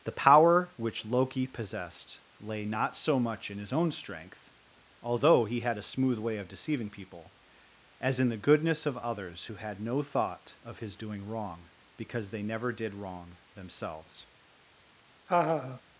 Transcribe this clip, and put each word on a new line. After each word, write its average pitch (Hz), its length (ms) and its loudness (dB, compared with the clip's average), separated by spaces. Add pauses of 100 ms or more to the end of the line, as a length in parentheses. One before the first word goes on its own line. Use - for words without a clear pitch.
The - 80 -4
power 165 680 8
which 113 260 -2
Loki 127 420 2
possessed - 760 -8 (180)
lay 107 240 -4
not 107 320 -2
so 139 240 2
much 113 300 -2
in 101 80 -8
his 104 160 -6
own 160 180 2
strength, - 580 -12 (520)
although 120 420 6
he 113 160 -2
had 113 160 -2
a 104 60 -8
smooth 131 360 0
way 110 200 -2
of 95 100 -8
deceiving 117 400 -4
people, 92 460 -14 (680)
as 127 180 0
in 127 120 4
the 113 80 -2
goodness 151 480 4
of 131 100 0
others 98 500 -6
who 110 120 -10
had 104 240 -8
no 120 240 -2
thought 101 500 -4 (100)
of 117 140 -12
his 104 160 -8
doing 104 320 -8
wrong 95 440 -8 (260)
because 110 340 -6
they 104 140 -6
never 113 280 -2
did 107 220 -6
wrong 90 440 -10 (180)
themselves. 87 720 -10 (1700)